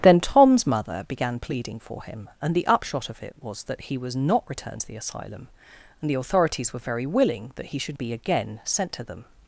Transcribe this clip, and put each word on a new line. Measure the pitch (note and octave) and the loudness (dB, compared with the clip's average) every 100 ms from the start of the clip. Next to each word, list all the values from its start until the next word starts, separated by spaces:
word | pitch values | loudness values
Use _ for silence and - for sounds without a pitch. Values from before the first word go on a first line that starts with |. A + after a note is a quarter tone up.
Then | F#3+ F3 | 10 8
Tom's | - C#4 C4+ B3+ | 6 8 8 8
mother | - A2+ G#2+ F2 - | 4 0 -2 -8 -6
began | C3+ B2 A#2+ | -4 -4 -4
pleading | - C3 A#2 A2+ | -6 -6 -6 -12
for | - G#2 | -12 -12
him, | - G#2+ G2+ _ | -12 -14 -14 _
and | D3+ | 0
the | E3+ - | 0 2
upshot | C#3 - C3+ - | 0 0 -6 -8
of | A2+ | -12
it | G#2 - | -14 -12
was | A#2 G2+ | -12 -12
that | - - | -10 -10
he | - C3 | -6 -6
was | B2 | -4
not | B2+ C#3 A#3 - | -2 2 2 -2
returned | - A#2 A2 | -12 -10 -10
to | - | -12
the | A2 | -10
asylum | - - - - - - - - - _ | -10 -12 -12 -14 -16 -20 -20 -20 -20 _
and | D3+ | -2
the | |
authorities | C3 C3 F#3+ E3 - - | -2 2 2 2 0 -6
were | B2 | -6
very | B2 A#2 C3+ | -6 -4 0
willing | G#3 B3 A2 A#2+ - | 2 2 0 -10 -12
that | - | -8
he | C#3+ | -8
should | - C#3+ | -8 -6
be | A#2 | -6
again | A#2 - D#3 G#2+ G#2+ | -6 0 0 -2 -8
sent | - - F#3 | -4 -2 -2
to | - | -6
them. | A#2 F2+ - - | -12 -14 -16 -20